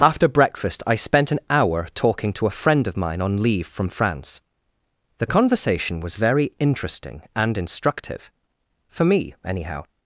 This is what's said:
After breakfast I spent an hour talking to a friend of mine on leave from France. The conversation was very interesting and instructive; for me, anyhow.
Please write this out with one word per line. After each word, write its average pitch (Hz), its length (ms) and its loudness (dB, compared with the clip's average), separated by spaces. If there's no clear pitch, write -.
After 156 260 4
breakfast - 600 2
I 117 80 2
spent 143 360 2
an - 160 0
hour 87 460 0
talking 107 400 0
to - 140 -2
a - 20 2
friend 147 380 2
of 90 100 -4
mine 87 240 -2
on 98 160 0
leave 104 300 0
from 95 200 -4
France. 87 540 -4
The 117 80 -2
conversation 175 720 0
was 85 160 -6
very 127 420 2
interesting - 640 -2
and 110 200 0
instructive; - 760 -4
for - 160 0
me, 180 300 0
anyhow. 82 380 -6